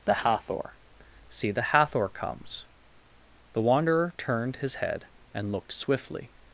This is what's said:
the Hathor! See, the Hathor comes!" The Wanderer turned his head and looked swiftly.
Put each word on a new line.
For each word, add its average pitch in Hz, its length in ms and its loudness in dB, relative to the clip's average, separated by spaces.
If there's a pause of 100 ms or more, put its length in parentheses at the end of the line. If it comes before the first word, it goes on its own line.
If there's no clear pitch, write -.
the 101 80 2
Hathor! - 600 0 (560)
See, - 220 0
the 107 100 0
Hathor 127 480 2
comes!" - 560 -8 (880)
The 117 80 2
Wanderer 160 560 4
turned 123 400 -2
his 135 180 -2
head - 320 -4 (280)
and 104 180 -4
looked 98 220 -4
swiftly. - 560 -4 (240)